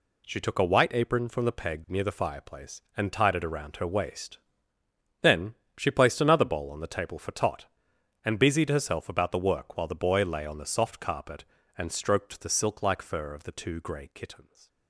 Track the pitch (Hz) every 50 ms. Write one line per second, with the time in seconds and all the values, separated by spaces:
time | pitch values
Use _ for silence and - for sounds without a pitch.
0 | _ _ _ _ _ - - 104 - - - - 95 85 90 113 160 - - 120
1 | 120 - - 120 120 117 - 127 120 120 - - - 87 80 78 80 - 92 98
2 | 98 98 - - 98 78 71 71 _ - - 69 69 - - - _ _ _ -
3 | 101 95 - - 110 98 90 87 85 82 80 76 73 76 - - 98 87 90 104
4 | 90 67 - - - - - _ _ _ _ _ _ _ _ _ _ _ _ _
5 | _ _ _ _ - 165 110 82 90 110 - _ _ _ _ - - 143 - -
6 | 131 120 - - 151 147 147 127 - 82 80 76 73 71 73 76 82 - - -
7 | 87 - 87 78 - - - - - 98 - - - _ _ _ _ _ _ _
8 | _ _ _ _ _ 113 110 98 135 143 139 160 156 143 143 147 - - 85 80
9 | - - 85 90 87 - - 92 90 95 87 - - - - - 85 78 82 78
10 | - 90 92 98 101 90 78 76 76 76 76 76 73 - - - 113 - - -
11 | - - 80 71 - - 80 - - _ _ _ _ _ _ - 87 82 - -
12 | - - 104 101 - _ - - - - - - - 107 - - - 98 92 -
13 | - - - 80 76 73 73 76 - 90 - - - 87 82 82 - - 82 -
14 | 82 - _ - - - - - - _ _ _ - _ _ _ _